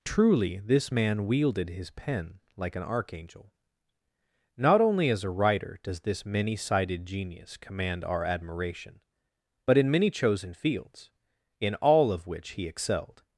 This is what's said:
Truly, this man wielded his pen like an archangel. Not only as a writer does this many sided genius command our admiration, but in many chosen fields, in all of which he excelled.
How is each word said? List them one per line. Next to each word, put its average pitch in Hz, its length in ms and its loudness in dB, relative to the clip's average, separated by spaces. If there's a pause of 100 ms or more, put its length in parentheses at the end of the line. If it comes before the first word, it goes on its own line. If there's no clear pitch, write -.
Truly, 117 540 2
this 120 320 0
man 107 380 0
wielded 113 420 0
his 87 220 -10
pen 92 500 -8 (160)
like 90 180 -6
an 92 80 -6
archangel. 101 720 -8 (1040)
Not 165 240 6
only 196 280 2
as 101 140 0
a 98 80 -4
writer 101 520 0
does 92 180 -6
this - 240 -4
many 104 320 -2
sided 92 480 -2
genius 90 520 -10
command 92 460 -6
our 85 220 -2
admiration, 85 760 -6 (640)
but 131 120 6
in 139 140 4
many 180 200 4
chosen 98 420 0
fields, - 580 -6 (500)
in 104 160 0
all 151 340 4
of 85 160 -4
which 85 240 -10
he 90 160 -6
excelled. - 560 -4 (140)